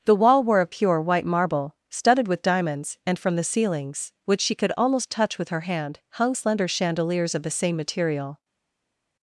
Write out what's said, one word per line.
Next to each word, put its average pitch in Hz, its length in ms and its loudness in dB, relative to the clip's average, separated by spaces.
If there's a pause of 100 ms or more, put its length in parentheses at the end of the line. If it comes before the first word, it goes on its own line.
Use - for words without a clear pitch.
The 214 100 6
wall 240 280 6
were 220 180 4
of 175 120 -2
pure 175 320 2
white 175 240 0
marble, 170 500 -2 (140)
studded 247 380 2
with 180 140 -2
diamonds, 170 640 -2
and 180 120 0
from 180 180 -2
the 170 80 -2
ceilings, 160 680 -4 (140)
which 196 160 0
she - 120 -2
could 202 240 0
almost 262 320 0
touch - 280 -2
with 175 120 -6
her 160 120 -4
hand, 160 380 -6 (120)
hung 247 240 0
slender 214 340 0
chandeliers 170 680 -2
of 151 100 -4
the 165 60 -6
same 175 280 -2
material. 147 600 -4 (880)